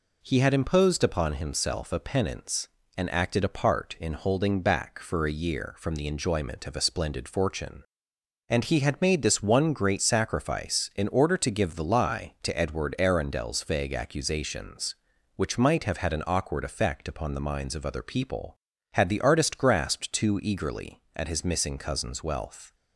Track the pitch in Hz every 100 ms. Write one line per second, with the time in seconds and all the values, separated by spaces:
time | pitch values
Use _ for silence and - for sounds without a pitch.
0 | _ _ - 127 135 135 131 185 190 170
1 | 120 - 80 71 78 67 - - - 85
2 | - 131 85 58 - - - _ _ -
3 | 92 87 90 104 92 - 117 65 - -
4 | 82 76 98 95 101 98 95 87 - -
5 | - 87 78 76 85 69 - - - 78
6 | 73 73 90 80 69 - - 69 - -
7 | 78 65 - - 95 - 69 - - _
8 | _ _ _ _ _ 120 117 160 139 135
9 | 185 180 113 - 101 120 160 135 98 98
10 | - 113 110 76 - 57 - - - -
11 | 101 123 160 185 131 101 92 85 80 117
12 | 73 101 92 _ - - 82 78 73 -
13 | 95 87 71 65 58 - - 78 69 64
14 | 58 76 69 78 71 - 50 - - -
15 | _ _ _ - 95 - 131 165 - 82
16 | 87 76 - 92 - 73 67 - 104 67
17 | - - 76 69 73 71 67 78 69 64
18 | - 127 131 - - _ _ _ _ -
19 | 95 104 135 160 151 - 131 95 65 -
20 | - - 110 98 - 95 76 53 50 -
21 | _ - 82 82 90 80 73 69 - 67
22 | 58 64 80 67 50 - - _ _